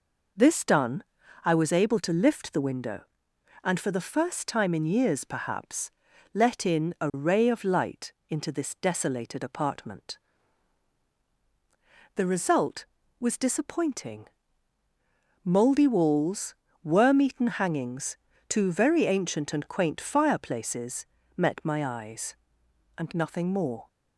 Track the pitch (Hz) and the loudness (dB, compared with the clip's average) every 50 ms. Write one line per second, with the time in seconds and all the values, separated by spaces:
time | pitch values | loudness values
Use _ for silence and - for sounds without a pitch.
0 | _ _ _ _ _ _ _ 190 233 311 330 - - - 202 151 131 117 127 202 | _ _ _ _ _ _ _ 6 6 6 6 4 0 2 2 2 4 0 -4 -6
1 | - _ _ _ _ - - - - 175 170 160 160 147 175 170 202 220 240 196 | -8 _ _ _ _ -20 -20 -4 0 2 4 4 4 4 4 2 4 4 2 0
2 | - - 165 170 208 294 302 - - - - 160 139 135 131 127 123 120 101 87 | 0 0 0 4 4 2 2 2 -14 -4 -4 -2 -2 -2 -4 -4 -6 -8 -10 -10
3 | - _ _ _ _ _ _ _ _ _ _ - - 190 185 170 - 208 180 190 | -14 _ _ _ _ _ _ _ _ _ _ -6 -2 -2 -2 0 -2 -2 -2 -2
4 | 170 - - 302 330 359 - - - - - 226 208 180 170 160 156 156 180 240 | -6 -2 -2 -2 -2 0 -4 -8 -8 -4 -2 0 0 2 0 0 0 0 2 2
5 | 262 214 147 - - _ - - - - 113 - - _ - - - - _ _ | 2 2 0 -2 -4 _ -8 -8 -6 -6 -6 -8 -8 _ -10 -10 -10 -10 _ _
6 | _ _ _ - _ _ _ 196 226 240 - - - 196 165 156 156 170 - _ | _ _ _ -20 _ _ _ 2 2 2 2 -2 -2 0 0 0 0 -2 -4 _
7 | 156 147 139 139 143 165 185 214 233 240 233 - - 190 180 165 123 95 - _ | -6 -4 -4 -2 0 0 2 4 2 2 0 0 -2 0 0 0 0 -2 -6 _
8 | - - _ _ _ _ 156 151 - 160 139 143 135 - - _ - 185 170 - | -16 -18 _ _ _ _ -6 -6 -6 -6 -6 -6 -6 -8 -8 _ -2 -2 -2 0
9 | - 151 131 120 117 - - 131 139 120 - - 151 143 - - - 113 101 - | -2 -2 -2 -4 -6 -8 -8 -8 -8 -10 -4 -4 -2 -2 -4 -6 -12 -14 -14 -14
10 | _ - - _ _ _ _ _ _ _ _ _ _ _ _ _ _ _ _ _ | _ -18 -18 _ _ _ _ _ _ _ _ _ _ _ _ _ _ _ _ _
11 | _ _ _ _ _ _ _ _ _ _ _ _ _ _ _ _ _ _ _ - | _ _ _ _ _ _ _ _ _ _ _ _ _ _ _ _ _ _ _ -20
12 | - _ _ - 190 180 185 175 - - 349 277 160 131 - - - _ _ _ | -20 _ _ -2 0 0 0 -2 2 2 4 4 2 0 -4 -12 -18 _ _ _
13 | _ _ _ _ 247 240 220 - 262 254 - - 294 - - 339 339 302 240 - | _ _ _ _ -4 -4 -2 0 -2 -2 -2 -2 -6 -6 -4 -2 -2 -2 -2 -6
14 | - 117 107 107 107 - _ _ _ _ _ _ _ _ _ _ _ _ _ _ | -10 -12 -14 -14 -18 -20 _ _ _ _ _ _ _ _ _ _ _ _ _ _
15 | _ _ _ _ _ _ _ _ _ 180 175 196 220 269 277 294 294 277 240 180 | _ _ _ _ _ _ _ _ _ 2 4 6 6 6 6 6 4 4 6 4
16 | 165 151 147 147 147 170 202 - - - - _ _ _ _ _ _ 156 160 196 | 4 4 4 2 2 0 -4 -6 -10 -12 -14 _ _ _ _ _ _ 2 4 6
17 | 233 269 277 277 277 254 - - 240 233 170 - 202 180 160 143 127 123 123 135 | 6 6 6 4 4 2 0 0 -2 -2 0 0 -2 0 0 -2 -4 -6 -8 -8
18 | - - - _ _ _ _ _ _ _ - 214 196 185 165 190 220 285 339 330 | -10 -12 -12 _ _ _ _ _ _ _ 0 0 0 0 2 2 2 4 4 4
19 | 220 - 196 196 180 - - 165 147 - - 147 147 _ - - 185 156 - - | 2 2 2 0 -2 -2 -4 -4 -4 -2 -4 -6 -6 _ -2 0 0 0 -2 -6
20 | - - - 190 208 302 214 143 - - 127 117 110 - - 120 120 123 - - | -12 -2 0 2 2 2 0 -2 -4 -6 -6 -6 -6 -6 -8 -8 -8 -8 -10 -12
21 | - _ _ _ _ _ _ - 175 147 - - _ 160 151 151 147 131 120 117 | -14 _ _ _ _ _ _ 0 0 0 0 -2 _ -4 -2 -2 -4 -4 -6 -8
22 | 110 110 113 - - - - _ _ _ _ _ _ _ _ _ _ _ _ - | -10 -12 -12 -12 -12 -12 -12 _ _ _ _ _ _ _ _ _ _ _ _ -8
23 | 165 - - 170 160 - - 175 170 180 190 202 175 131 117 110 - _ _ _ | -8 -6 -2 -4 -4 -2 -4 -4 -4 -2 -2 -2 -2 -2 -4 -8 -12 _ _ _
24 | _ _ _ | _ _ _